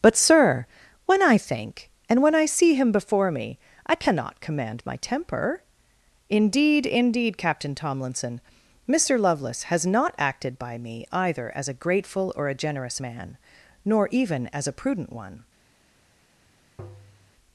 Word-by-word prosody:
But, 220 +2 +8
Sir, 320 +4 +7 0.4
when 380 +1 +4
I 260 - +7
THINK, - - -8 0.2
and 240 +4 +4
when 305 +1 +6
I 315 -1 +5
see 330 +2 +5
him 265 -4 +2
before 200 -2 +1
me, 150 - -7 0.3
I - - +2
cannot - - -2
command 130 -7 -6
my - - -8
temper! 280 +9 -4 0.7
Indeed, 275 +8 +3
indeed, 240 -3 +1
Captain 150 -4 -3
Tomlinson, 130 -4 -6 0.5
Mister 295 -2 +3
Lovelace 170 -8 -1
has 175 0 -1
not 240 - +1
acted 135 -2 -3
by 120 -2 -10
me 115 -1 -12
either 165 -11 -3
as 140 0 -5
a 140 - -7
grateful 185 +6 -2
or 145 -1 -3
a 135 - -4
generous 130 -3 -5
man, 120 -3 -12 0.5
nor 210 -1 +2
even 160 - -1
as 145 0 -5
a 145 - -4
prudent 270 - -5
one! 115 -1 -16
180 Hz, 145 wpm, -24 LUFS, -, 0.7 s, But